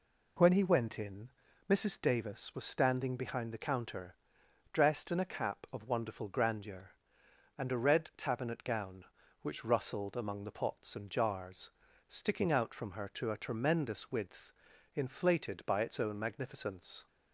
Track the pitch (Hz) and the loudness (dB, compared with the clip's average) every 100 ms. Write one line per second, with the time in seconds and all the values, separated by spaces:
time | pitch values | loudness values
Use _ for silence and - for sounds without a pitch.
0 | _ _ _ - 175 180 180 156 113 - | _ _ _ 6 8 8 6 4 4 -4
1 | 101 98 120 _ _ _ - 202 208 - | -6 -8 -14 _ _ _ 2 2 4 2
2 | 147 120 113 98 - 123 - - 131 127 | 2 2 0 -8 -8 -6 -4 4 4 4
3 | 131 123 127 131 117 113 - 127 117 101 | 0 -2 -2 -2 -4 -4 -2 -2 -2 -8
4 | 90 _ _ _ _ _ _ - 151 151 | -8 _ _ _ _ _ _ 4 4 4
5 | - 175 185 - 110 101 - 110 110 117 | -2 -2 -2 -2 -4 -4 -10 -10 -2 -2
6 | 110 - 104 127 113 107 101 92 98 _ | -2 -6 -4 2 2 2 -8 -12 -14 _
7 | _ _ _ _ _ - 131 127 127 160 | _ _ _ _ _ -6 -2 2 4 4
8 | 160 - - 123 120 117 - 113 95 92 | 2 -6 -2 -2 -2 -6 -2 -2 -2 -12
9 | - _ _ _ 151 - 113 117 - 104 | -18 _ _ _ -8 -6 2 2 2 -6
10 | 101 123 104 101 104 - 135 - - - | -4 -4 -4 -6 -8 -4 -4 -4 -12 -10
11 | 101 127 110 95 92 92 - _ _ _ | -6 0 0 -2 -10 -12 -12 _ _ _
12 | _ - - - 190 139 113 - 110 95 | _ -2 -2 0 2 4 2 -4 -8 -6
13 | 101 - 117 107 - 113 139 170 123 104 | -8 -4 -4 -2 -4 0 2 2 0 -4
14 | - 120 98 - - _ _ - _ - | -4 -4 -4 -12 -20 _ _ -20 _ -6
15 | 131 - 180 170 - 92 - 101 113 - | -6 0 2 2 -2 -6 0 0 2 0
16 | 110 104 113 - 127 - - 92 - - | -2 -2 -4 -4 -10 -4 -6 -6 -12 -12
17 | - _ _ | -14 _ _